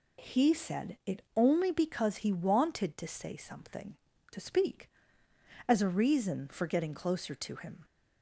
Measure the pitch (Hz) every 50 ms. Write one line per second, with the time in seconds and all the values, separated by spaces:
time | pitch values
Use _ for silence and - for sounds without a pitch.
0 | _ _ _ - - - - 254 269 302 330 - - - 151 139 135 180 - _
1 | _ - 190 - _ _ _ 226 233 262 302 339 370 370 320 - 320 311 - -
2 | 226 214 190 - - 214 196 175 170 190 196 233 302 339 - - 202 160 151 -
3 | 170 156 - - - 151 - - - - 135 139 - - - - - 202 - _
4 | _ _ _ _ _ _ - 190 - - - 359 392 - - - - _ _ _
5 | _ _ _ _ _ _ _ _ _ _ - - - - 240 180 208 190 175 190
6 | 226 269 302 277 214 190 139 131 139 139 - - 180 151 - 175 160 151 147 -
7 | - 175 180 175 - - 147 _ - - 127 - - - - - - _ _ _
8 | _ _ _ _